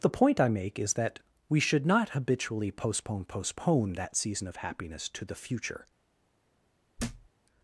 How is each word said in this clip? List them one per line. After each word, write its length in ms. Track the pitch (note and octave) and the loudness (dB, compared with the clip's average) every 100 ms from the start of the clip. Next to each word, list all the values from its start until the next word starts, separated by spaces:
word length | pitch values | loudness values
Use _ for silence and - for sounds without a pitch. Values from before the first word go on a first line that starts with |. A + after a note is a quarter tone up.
The 80 | - | 2
point 300 | - C4+ C4+ | 4 4 6
I 100 | B2+ | 4
make 300 | G#2+ F#2+ - | 2 -2 -4
is 160 | G#2 | -2
that 240 | - A2+ - _ _ _ | 0 -2 -4 _ _ _
we 120 | D3+ | 2
should 260 | - D3+ | 4 2
not 320 | D3 G#3+ A3 - | 4 2 2 -2
habitually 540 | B2+ B2+ - A2 G#2 | 0 0 0 -2 -2
postpone 540 | - A2+ G#2 - G#2 | -2 -2 -2 -2 -6
postpone 680 | F2+ G#2 F#2 - - D3+ G2+ | -4 -6 -6 -2 2 4 2
that 220 | F2+ F2+ | -2 -4
season 320 | - A2+ G2 F#2 | -2 -2 -4 -6
of 100 | - | -6
happiness 500 | F2+ E2 E2+ D#2 - | -8 -6 -10 -8 -10
to 160 | - | -10
the 100 | - | -10
future. 500 | - - A#2 - - - _ _ _ _ _ _ _ _ _ _ - - - - _ _ _ | -10 -6 -6 -6 -10 -14 _ _ _ _ _ _ _ _ _ _ -8 -8 -8 -20 _ _ _